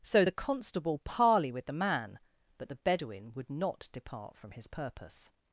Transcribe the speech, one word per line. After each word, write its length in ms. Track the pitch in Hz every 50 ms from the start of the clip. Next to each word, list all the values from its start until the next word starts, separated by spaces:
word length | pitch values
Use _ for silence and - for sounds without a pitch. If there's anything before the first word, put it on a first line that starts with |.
| -
So 220 | - - 214 185
the 80 | 180
constable 680 | - - - - 277 262 247 - - 180 147 165 156 143
parley 520 | _ - - - 240 233 226 202 156 131
with 140 | 120 127 -
the 80 | - 143
man; 460 | 160 190 202 170 127 113 98 95 - _ _ _ _ _ _ _
but 120 | - 123 -
the 80 | -
Bedouin 560 | - _ 185 180 170 160 113 104 98 104 113 113
would 140 | 131 123 -
not 400 | 139 151 190 180 - _ - -
depart 460 | - 131 _ - - 110 104 - -
from 140 | - - 104
his 160 | - 120 110
purpose. 640 | - - - 147 120 - - 92 78 - - - - _ _ _ _